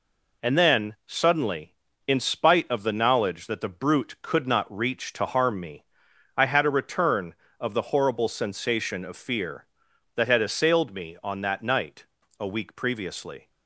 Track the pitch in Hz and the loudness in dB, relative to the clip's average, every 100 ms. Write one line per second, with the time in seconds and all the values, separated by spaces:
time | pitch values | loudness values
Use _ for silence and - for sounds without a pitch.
0 | _ _ _ _ 120 143 175 120 107 - | _ _ _ _ 0 4 6 4 0 -10
1 | _ - 170 165 113 82 78 _ _ _ | _ 2 2 4 0 -2 -8 _ _ _
2 | - 135 - - 160 175 - 120 107 107 | 0 0 0 2 4 4 2 -2 -2 2
3 | 117 127 101 87 - 107 107 90 139 151 | 4 4 2 -2 -8 -6 -6 -4 0 0
4 | - - - 160 127 113 - 101 123 - | -2 -12 -2 -2 2 0 0 -4 -4 -4
5 | - - - 127 127 101 85 73 _ _ | -12 -4 -2 2 0 -2 -8 -12 _ _
6 | _ _ _ - 131 143 147 135 - - | _ _ _ 0 4 4 4 0 -2 0
7 | 170 110 87 - _ _ 117 110 - 143 | 2 2 -2 -14 _ _ -4 -2 0 2
8 | 135 117 113 - 107 95 - 113 - 95 | 2 2 -2 -2 -6 -4 -2 -2 -2 -6
9 | 90 87 - 117 87 67 _ _ _ _ | -8 -12 -6 -4 -4 -8 _ _ _ _
10 | _ - 117 120 104 - 160 170 139 98 | _ -2 2 2 2 0 2 2 0 -6
11 | 82 85 101 98 98 98 113 131 - - | -12 -10 -6 -4 -4 -4 0 -2 -2 -14
12 | - _ _ _ 101 107 95 - 127 117 | -20 _ _ _ -6 -4 -8 -6 -6 -4
13 | 87 - 87 67 _ _ | -8 -8 -14 -16 _ _